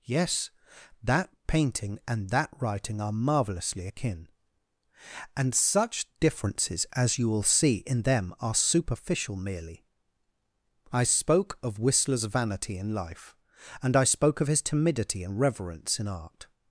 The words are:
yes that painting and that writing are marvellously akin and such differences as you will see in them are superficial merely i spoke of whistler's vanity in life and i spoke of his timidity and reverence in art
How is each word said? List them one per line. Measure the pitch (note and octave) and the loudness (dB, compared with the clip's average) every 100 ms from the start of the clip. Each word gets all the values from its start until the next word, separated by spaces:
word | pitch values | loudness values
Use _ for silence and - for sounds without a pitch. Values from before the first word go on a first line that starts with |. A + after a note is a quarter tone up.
yes | - C3+ F3 - - _ _ - - - | -2 0 0 -2 -4 _ _ -20 -20 -6
that | A2 - - _ - | 2 2 0 _ 0
painting | D#3+ C#3+ - G2+ G2+ - | 2 2 0 -6 -8 -4
and | A2+ F#2+ | -4 0
that | B2 D#3 - | 0 0 -2
writing | A#2 G2+ - G#2+ | -2 -2 -4 -4
are | G#2 | -2
marvellously | G#2+ B2+ D3+ G#2+ F2+ - F#2+ | 0 2 2 2 -2 -6 -6
akin | F#2 - B2 E2+ E2 _ _ _ _ _ _ _ - - - | -10 -6 -6 -6 -12 _ _ _ _ _ _ _ -18 -16 -10
and | - C3 | -2 0
such | - - G3 A#3 - - _ | 2 2 2 2 -4 -10 _
differences | D#3 - G2+ - - F2 - | 2 2 -4 -2 -4 -4 -4
as | - B2 - | 0 0 2
you | A#2 | 2
will | G#2+ | 2
see | G2+ - D#3 A2+ - | 2 4 4 2 0
in | B2 | 0
them | A#2+ B2+ F#2 - | 2 0 0 -4
are | A2+ | -2
superficial | G#2+ - E3+ - A#2+ - E3+ - F#2+ | 0 2 2 0 -6 -4 -4 -4 -6
merely | F#2+ F2+ E2 E2 _ _ _ _ _ _ _ _ _ _ _ | -6 -6 -10 -16 _ _ _ _ _ _ _ _ _ _ _
i | B2 | 0
spoke | B2 - - E3+ G3 - | 2 2 4 4 4 -6
of | B2 G2+ | -6 0
whistler's | A#2+ - - B2+ | 2 2 0 -2
vanity | A2 B2+ A2+ G2 - F#2 | 0 -2 -2 -4 -6 -6
in | G#2 | -4
life | G#2+ E2+ E2 - _ _ _ - - | -4 -6 -10 -18 _ _ _ -18 -4
and | C3 C3 | 2 4
i | |
spoke | C3 - D3 D3 | 4 4 2 2
of | C#3+ | 0
his | D3+ | 0
timidity | - D3 E3 C3 G#2 F#2+ | 2 2 2 0 -2 -4
and | F2+ G2+ | -6 0
reverence | C#3 - F2+ E2 - - | 0 0 -8 -8 -6 -4
in | G#2 | -4
art | F#2 D#2+ _ - _ _ | -6 -10 _ -20 _ _